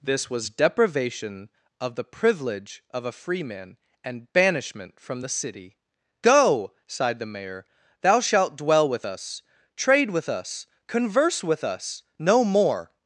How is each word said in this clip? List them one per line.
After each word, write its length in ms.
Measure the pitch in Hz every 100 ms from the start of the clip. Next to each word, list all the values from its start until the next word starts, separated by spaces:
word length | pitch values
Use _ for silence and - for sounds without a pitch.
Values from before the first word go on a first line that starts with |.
This 280 | - 135 -
was 200 | 123 107
deprivation 1000 | - 156 - 226 143 123 - 107 98 101 _ _ _
of 160 | 127
the 80 | 120
privilege 800 | 117 - 220 190 127 101 101 - _
of 140 | 127
a 60 | 120
freeman 680 | - - 180 139 98 92 - _ _
and 280 | 127 120 120
banishment 680 | 180 190 156 - 107 90 _
from 220 | - 127
the 80 | 127
City. 480 | - 135 98 92 _ _ _ _ _
'Go,' 500 | - 285 247 131 95 _ _
sighed 320 | - 127 117
the 80 | 107
Mayor. 380 | 104 98 95 _ _ _ _
'Thou 200 | 180 226
shalt 360 | 226 202 175 147
dwell 320 | 151 156 151
with 180 | 117
us; 380 | 104 95 - - _ _ _
trade 360 | - - 277 247
with 180 | 170 147
us; 380 | 104 - - - _ -
converse 560 | 233 240 208 330 -
with 220 | 170 156
us; 380 | 120 92 - - _ _
no 260 | 160 240
more. 460 | 220 190 180 101 85 _